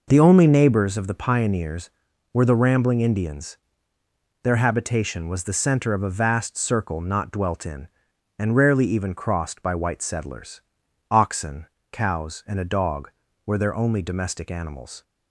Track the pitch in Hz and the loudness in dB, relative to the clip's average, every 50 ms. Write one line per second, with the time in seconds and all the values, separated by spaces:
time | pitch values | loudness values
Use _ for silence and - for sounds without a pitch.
0 | _ - 135 147 156 175 185 185 170 151 147 143 147 143 113 110 101 98 95 107 | _ 4 6 8 8 10 10 8 8 8 8 6 6 6 6 4 0 0 -2 -4
1 | 95 95 98 - - - 123 120 117 107 98 90 85 78 78 87 - - _ _ | -6 -6 -8 -6 -2 -2 0 0 0 0 -2 -2 -4 -6 -8 -10 -10 -14 _ _
2 | _ _ _ _ _ _ - 120 127 120 123 117 123 127 131 131 120 123 123 120 | _ _ _ _ _ _ 0 0 2 4 4 4 4 2 2 2 2 2 0 2
3 | 117 117 110 98 90 78 73 73 78 - - _ _ _ _ _ _ _ _ _ | 0 0 0 0 -2 -6 -8 -10 -14 -16 -18 _ _ _ _ _ _ _ _ _
4 | _ _ _ _ _ _ _ _ - 123 123 113 123 120 110 117 110 - 120 113 | _ _ _ _ _ _ _ _ -2 0 2 2 2 2 0 0 -4 -2 -2 -2
5 | 104 - - 87 82 82 92 90 - - 95 - - 143 135 127 - 117 104 95 | -2 -2 -6 -8 -6 -6 -6 -6 -6 -6 -6 -2 -2 0 -2 -2 -2 -2 -4 -2
6 | 101 98 92 101 113 113 117 117 - - _ - - - 123 113 - - 80 80 | -4 -6 -2 0 0 0 0 0 -4 -6 _ -8 -4 -2 -2 -2 -2 -4 -8 -6
7 | 85 92 98 101 78 - - 101 101 90 82 - - 85 76 67 69 - _ _ | -4 -2 -2 -4 -4 -4 -4 -4 -2 -2 -4 -6 -8 -12 -12 -12 -14 -16 _ _
8 | _ _ _ _ _ _ _ - 107 110 117 131 139 143 143 131 131 95 110 107 | _ _ _ _ _ _ _ -4 -2 0 2 4 4 4 4 4 2 2 0 -2
9 | 98 95 90 - - 117 101 85 80 - - _ - 90 90 85 85 87 85 _ | -2 -4 -6 -6 -4 -2 -2 -2 -2 -6 -10 _ -4 -4 -2 -2 -4 -4 -4 _
10 | - - 90 82 80 71 62 57 - - - - _ _ _ _ _ _ _ _ | -8 -8 -6 -8 -8 -10 -14 -14 -16 -20 -20 -20 _ _ _ _ _ _ _ _
11 | _ _ 110 110 104 - - - - 78 69 78 80 _ _ _ _ _ - - | _ _ 4 4 4 2 -2 -10 -8 -10 -10 -12 -16 _ _ _ _ _ -6 -4
12 | 113 98 87 80 78 80 - - _ 104 101 98 90 87 104 98 92 82 76 71 | -2 -2 -2 -4 -6 -8 -12 -16 _ -6 -6 -4 -4 -2 -2 0 0 0 -2 -6
13 | 71 - _ _ _ _ _ _ _ - 104 101 104 104 - 104 117 117 110 104 | -10 -16 _ _ _ _ _ _ _ -4 -2 -2 -2 -2 -2 -2 -2 0 0 -2
14 | 85 92 90 92 92 90 - - 82 - 90 85 82 78 76 65 60 - - - | -4 -4 -4 -4 -4 -6 -6 -10 -10 -8 -8 -8 -8 -8 -10 -14 -16 -18 -20 -20
15 | _ _ _ _ _ _ | _ _ _ _ _ _